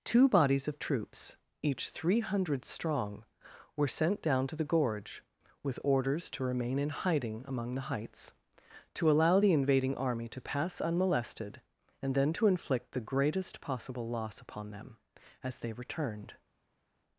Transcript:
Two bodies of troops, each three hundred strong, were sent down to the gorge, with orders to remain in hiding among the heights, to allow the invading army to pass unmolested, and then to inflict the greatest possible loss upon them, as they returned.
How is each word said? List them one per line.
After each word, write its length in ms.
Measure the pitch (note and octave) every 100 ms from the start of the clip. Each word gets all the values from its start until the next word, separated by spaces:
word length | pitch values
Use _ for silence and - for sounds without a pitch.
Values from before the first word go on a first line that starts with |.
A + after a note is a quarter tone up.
Two 240 | - A#3+ C4
bodies 400 | F#3 C#3 C#3 C#3+
of 120 | -
troops, 580 | - C3 - - - - _ _
each 280 | D3+ C3+ -
three 320 | - D#3+ A3+
hundred 440 | F#3+ G3 E3+ C3+
strong, 580 | - - E3 C#3+ G#2 G#2 - _ - - -
were 120 | - C#3+
sent 320 | - D#3+ G3+
down 280 | D#3+ C3 C3
to 80 |
the 100 | D3+
gorge, 580 | D3 E3 C3 G#2+ G2+ - _ _ _ _
with 180 | C#3 -
orders 480 | C#3+ C3+ C3 D#3 -
to 120 | -
remain 360 | B2+ B2 A#2+ C3+
in 100 | D3
hiding 560 | D3 F#3 D#3 A#2+ A2
among 300 | - B2+ A#2+
the 120 | B2+ C3
heights, 460 | A#2 A2 - - _ _ - _ - _
to 160 | - D#3+
allow 280 | D3+ E3 F#3+
the 140 | G3+
invading 440 | D#3 C3+ C3+ C3 C3
army 320 | C3 A#2 A#2
to 120 | -
pass 380 | - C#3 F3 -
unmolested, 800 | E3 E3+ F#3+ C#3 A2+ - G#2 - _ _ _ _
and 140 | C#3 C3
then 160 | C#3
to 160 | E3 A3
inflict 460 | F#3 - B2 -
the 180 | B2 A2
greatest 480 | C3+ C#3+ F#3 F#3 -
possible 480 | - B2+ - B2 A#2
loss 320 | A#2 A2 -
upon 300 | - G#2+ G#2
them, 260 | G#2 G#2+ A2+ _ - - _
as 140 | C3 -
they 160 | A#2+
returned. 640 | A2 B2 - C#3 G#2+ G2+ - _ _ _ _ _ _ _